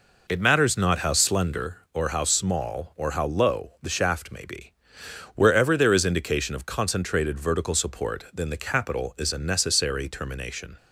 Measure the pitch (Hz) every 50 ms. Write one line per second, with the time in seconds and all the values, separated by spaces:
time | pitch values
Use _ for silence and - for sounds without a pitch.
0 | _ _ _ _ _ - 92 87 104 120 143 156 151 123 - 110 95 90 87 -
1 | - 78 71 - - - 98 98 90 82 71 - 65 80 - - _ _ _ 82
2 | 82 76 82 78 76 76 - - 98 92 90 78 62 57 55 69 85 - _ -
3 | 78 76 73 85 76 76 76 90 120 113 62 50 50 - _ _ - - - -
4 | 95 90 85 82 - - - - - - - - - - _ _ _ _ _ -
5 | - - - - - - _ - 104 110 87 107 123 147 160 143 139 113 98 90
6 | 85 90 87 85 - - 78 73 - - 73 69 - - - - 110 95 - 95
7 | 87 - - 82 76 76 69 69 73 82 82 87 80 - 78 - - 71 - -
8 | - 57 55 - - - - - 85 76 73 - - - - 131 - - 71 64
9 | 64 60 - - 76 - 78 71 73 85 95 90 - 82 - - 78 71 67 69
10 | 69 69 - - - 67 65 65 64 60 - - - - - - _ _